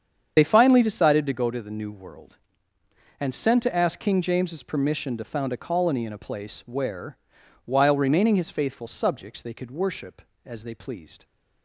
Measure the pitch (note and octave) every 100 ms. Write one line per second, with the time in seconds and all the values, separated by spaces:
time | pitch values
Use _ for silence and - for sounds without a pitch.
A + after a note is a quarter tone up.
0 | _ _ _ - D3+ G#3+ C4 B3+ A3+ -
1 | D#3+ D3+ C#3+ B2+ A#2+ A#2+ G#2 G#2+ G#2+ G#2
2 | F#2 D#2+ - _ _ _ _ _ _ _
3 | _ _ C#3 - A3 A#3+ A#3 F3 F3 -
4 | - F#3+ F3+ F3+ F3+ E3 - D3 C#3+ D3+
5 | C#3 A2+ A2 D3 C3+ B2 - F3 F3+ C3
6 | A2+ G#2 - G#2+ G#2 - - B2+ B2+ F#2
7 | A#2 - _ _ _ _ - C3+ C#3+ C#3+
8 | C3+ D#3 A3+ G3 E3 - C#3 - A#2 -
9 | G#3 C3+ G2+ - A#2+ A2+ A#2+ C#3+ G3 -
10 | F#2 - _ _ C3 A2+ A#2 A2+ - G#2
11 | D#2+ - _ _ _ _